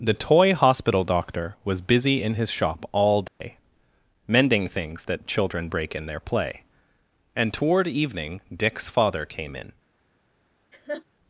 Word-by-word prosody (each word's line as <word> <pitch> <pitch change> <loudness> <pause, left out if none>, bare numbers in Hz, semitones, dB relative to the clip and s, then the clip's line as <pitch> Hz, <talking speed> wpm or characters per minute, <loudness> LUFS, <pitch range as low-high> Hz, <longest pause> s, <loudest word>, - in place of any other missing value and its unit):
The 110 -2 +2
toy 185 - +5
hospital 130 - +3
doctor 85 +1 -3
was 95 -2 -2
busy 125 +8 +3
in 110 +1 -1
his 115 -1 -2
shop - - -3
all 105 0 +3
day, 90 - -15 0.7
mending 115 -4 +4
things 85 -3 -7
that - - -5
children 85 -3 -2
break 80 -1 -4
in 80 0 -8
their 80 -2 -8
play, - - -4 0.7
and 115 -3 0
toward 175 - +2
evening 95 - -4
Dick's - - -1
father - - +1
came 75 -4 -10
in. - - -14
100 Hz, 140 wpm, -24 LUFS, 85-130 Hz, 0.7 s, toy